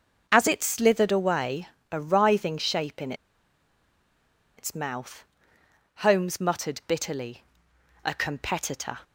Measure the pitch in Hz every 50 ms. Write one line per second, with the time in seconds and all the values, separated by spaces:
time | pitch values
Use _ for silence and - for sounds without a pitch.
0 | _ _ _ _ _ _ - 233 - 320 311 - - - - - 226 226 226 -
1 | 214 202 202 196 185 185 175 151 127 127 131 160 180 - _ _ _ _ - 156
2 | 147 156 185 196 208 214 214 202 - 165 160 151 - - - 175 156 147 - -
3 | 147 131 127 - _ _ _ _ _ _ _ _ _ _ _ _ _ _ _ _
4 | _ _ _ _ _ _ _ _ _ _ _ - - - - 160 151 139 123 123
5 | 120 - - - - _ _ _ _ _ _ _ _ _ _ _ _ _ _ -
6 | - 214 202 190 180 180 - - 185 180 170 - - 156 143 - _ - 165 156
7 | - - 156 135 123 120 120 - _ _ _ _ _ _ _ _ _ _ _ _
8 | _ 147 147 - - 160 147 131 - - 185 165 - - 139 - - - - -
9 | - _